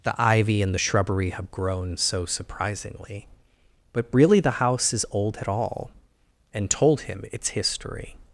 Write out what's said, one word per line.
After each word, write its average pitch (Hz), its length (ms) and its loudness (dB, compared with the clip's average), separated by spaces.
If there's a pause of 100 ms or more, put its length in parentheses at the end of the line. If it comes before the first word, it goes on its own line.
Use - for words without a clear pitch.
The - 140 -4
ivy 113 440 4
and 95 140 0
the 90 40 -2
shrubbery 95 540 0
have 92 220 -10
grown 92 440 -4
so 90 300 -2
surprisingly. - 1000 -8 (640)
But 120 180 -2
really 165 280 8
the 147 120 2
house 123 420 0
is 113 180 -2
old 104 260 -2
at - 100 -6
all," 104 440 -4 (640)
and 104 160 -2
told 147 320 4
him 95 300 -12
its - 180 -6
history. - 680 -6 (160)